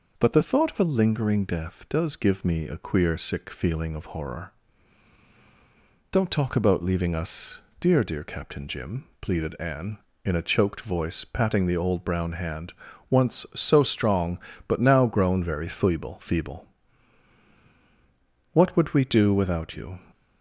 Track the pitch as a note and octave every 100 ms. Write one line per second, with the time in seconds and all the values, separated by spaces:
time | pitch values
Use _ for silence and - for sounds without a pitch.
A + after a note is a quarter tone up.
0 | _ _ A#2 D#3 - C4+ D#4+ - F3+ B2
1 | A2 A2 G#2+ G#2 F#2+ E2+ E2 - - D3+
2 | E3 - G2+ F#2+ F2+ D#2+ D#2 - - G2
3 | F2 D#2+ - E2 - - F2+ D#2+ D#2+ D#2
4 | - E2 C#2 A#1+ - _ _ _ _ _
5 | _ _ _ _ _ _ _ _ _ _
6 | _ F#3+ F#3 - C3+ B2+ G#2 F#2 F2+ F#2
7 | F2 E2 E2+ - - - _ - F3 E3+
8 | F#2+ D2+ D2+ E2 D#2 - C#2+ C2+ C2 A#2+
9 | - _ - E2+ D#2+ - E2 D2 F#2 G#2+
10 | _ _ - E2+ - - G2+ - G#2+ F2
11 | E2 - - A2+ A2 G#2 F2+ F2 F2+ F2+
12 | F#2+ E2+ E2+ E2+ F2 D#2 F2 - - -
13 | _ C3 B2 - - - - D3+ C3+ -
14 | A2+ F#2+ E2+ F2 - - - - B2+ C3+
15 | B2 G#2 F#2 F#2 F2 D2+ E2+ - G2+ D#2+
16 | B1 - - E2+ D2 C#2+ - _ _ _
17 | _ _ _ _ _ _ _ _ _ _
18 | _ _ _ _ _ D#3 F3+ - D#3 C#3+
19 | B2+ A2+ G#2 G2 F#2 E2+ D#2 - A1 F2+
20 | - _ _ _